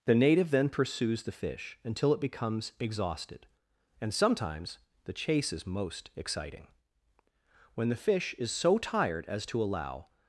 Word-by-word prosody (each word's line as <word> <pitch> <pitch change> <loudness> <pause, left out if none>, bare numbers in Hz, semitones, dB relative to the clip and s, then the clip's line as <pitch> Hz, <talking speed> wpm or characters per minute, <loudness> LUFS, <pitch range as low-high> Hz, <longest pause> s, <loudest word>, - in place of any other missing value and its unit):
The 120 - +7
native 160 +9 +7
then 140 0 +5
pursues 120 -5 0
the - - -6
fish - - -7
until 140 +6 +3
it - - -3
becomes 110 -5 -3
exhausted, 105 -9 -4 0.5
and 110 -1 -4
sometimes 90 - +1 0.3
the - - -7
chase 150 - +1
is 80 +4 -8
most 95 -2 -5
exciting. - - -6 1.1
When 115 +1 0
the 120 -1 -2
fish 190 -4 +2
is 120 -3 -2
so 180 - +5
tired 85 - 0
as 105 +1 -4
to 115 - -1
allow 100 -2 -4
115 Hz, 150 wpm, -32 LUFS, 105-145 Hz, 1.1 s, The